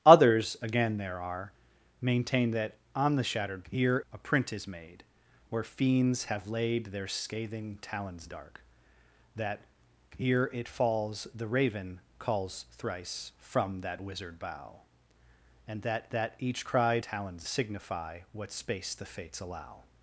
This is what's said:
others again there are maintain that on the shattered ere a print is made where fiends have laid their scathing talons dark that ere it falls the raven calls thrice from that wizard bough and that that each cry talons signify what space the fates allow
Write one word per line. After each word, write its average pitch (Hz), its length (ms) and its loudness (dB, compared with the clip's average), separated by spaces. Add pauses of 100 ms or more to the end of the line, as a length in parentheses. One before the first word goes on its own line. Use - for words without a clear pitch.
others 127 560 10
again 113 360 0
there 95 220 -6
are 90 340 -6 (480)
maintain 123 500 2
that 110 260 -2 (180)
on 143 200 2
the 131 80 0
shattered 98 480 -4
ere 127 400 2
a - 60 -16
print - 340 0
is 101 160 -8
made 87 360 -14 (480)
where 113 120 -2
fiends 127 640 2
have 101 240 -6
laid 117 380 0
their 98 200 -6
scathing 107 720 -8
talons 92 460 -8
dark 80 400 -16 (720)
that 104 320 -6 (520)
ere 127 300 2
it 120 180 -8
falls 110 680 -2
the 113 120 -6
raven 104 540 0 (160)
calls 98 540 -4
thrice - 680 -8
from 95 420 -2
that 90 200 -6
wizard 95 380 -10
bough 73 420 -12 (840)
and 107 160 -8
that 113 280 -4
that 110 280 -2
each 127 260 -4
cry 117 340 2
talons 95 480 -8
signify 90 720 -6 (140)
what 104 180 -10
space - 420 -8
the - 120 -12
fates - 340 -12
allow 85 460 -12 (160)